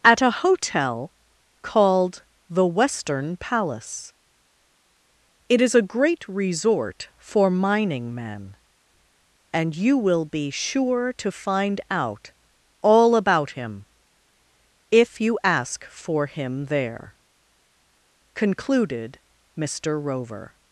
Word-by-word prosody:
"At 230 0 +10
a 255 -2 +5
hotel 360 +6 0 0.5
called 185 -4 +2 0.3
the 185 +2 +3
Western 170 - -1
Palace. 230 +4 -5 1.4
It 245 0 +5
is 250 -1 +3
a 200 -6 +5
great 295 +8 +1
resort 195 +1 -2
for 200 -3 +2
mining 185 - -1
men, 105 -4 -12 1.0
and 160 -1 -1
you 250 +10 +3
will 180 -8 +1
be 150 -2 -6
sure 250 - -1
to 200 -5 -5
find 195 +1 -2
out - - -4 0.5
all 230 +2 +7
about 190 -10 +3
him 110 -6 -11 1.1
if 230 +1 +5
you 225 0 +1
ask 170 -10 0
for 150 -4 -4
him 140 -1 -7
there," 130 -5 -5 1.2
concluded 195 - -1 0.4
Mister 155 0 -4
Rover. 130 -8 -8
185 Hz, 100 wpm, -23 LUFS, 145-225 Hz, 1.4 s, At